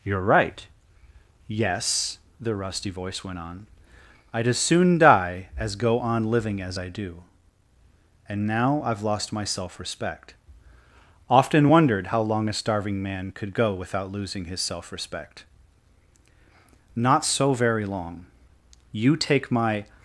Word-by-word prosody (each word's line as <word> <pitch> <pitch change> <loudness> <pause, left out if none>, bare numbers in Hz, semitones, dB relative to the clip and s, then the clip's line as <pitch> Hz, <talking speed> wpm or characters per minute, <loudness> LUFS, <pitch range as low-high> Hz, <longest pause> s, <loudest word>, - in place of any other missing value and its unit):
"You're 100 -1 -3
right." - - +3 0.8
"Yes," 110 0 0 0.2
the 115 -1 -4
rusty 95 0 -6
voice 90 0 -8
went 95 -2 -10
on; 85 +5 -14 0.7
"I'd 115 +1 -2
as 125 -1 +2
soon 175 +5 +5
die 95 - +6
as 110 -2 -5
go 115 +3 +1
on 115 -2 -2
living 110 -4 -1
as 95 +1 -7
I 90 -1 -8
do. 90 -2 -11 1.1
And 105 +1 -4
now 125 +7 +1
I've 115 -3 -3
lost 105 -1 -3
my 105 -1 -5
self 95 -3 -5
respect. - - -8 1.0
Often 150 -2 +6
wondered 120 - +5
how 115 +2 0
long 110 0 -1
a 105 - -4
starving 105 -2 -2
man 95 -1 -7
could 100 -3 -10
go 115 -4 +1
without 95 +1 -7
losing 100 -2 -7
his 90 +1 -5
self - - -5
respect. - - -10 1.5
Not 130 +6 +3
so 135 -2 +3
very 115 -4 +1
long. 90 -3 -9 0.7
You 125 +9 +3
take 145 -4 +1
my 110 -4 0
105 Hz, 140 wpm, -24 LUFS, 95-115 Hz, 1.5 s, die